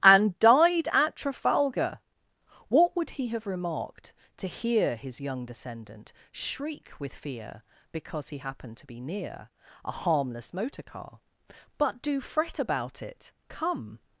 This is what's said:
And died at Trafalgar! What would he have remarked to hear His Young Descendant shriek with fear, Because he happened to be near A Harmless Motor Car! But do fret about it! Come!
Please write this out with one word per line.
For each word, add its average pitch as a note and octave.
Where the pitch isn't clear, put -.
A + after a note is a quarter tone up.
And G3
died D#4
at C#4+
Trafalgar! C4
What E4+
would E4+
he B3+
have A3
remarked F3
to F#3+
hear G3
His B2+
Young C3
Descendant A#2
shriek -
with C#3
fear, A#2
Because -
he C#3+
happened C3
to -
be A#2+
near C#3+
A -
Harmless C3+
Motor G#3+
Car! -
But -
do C#4+
fret -
about C#3
it! -
Come! -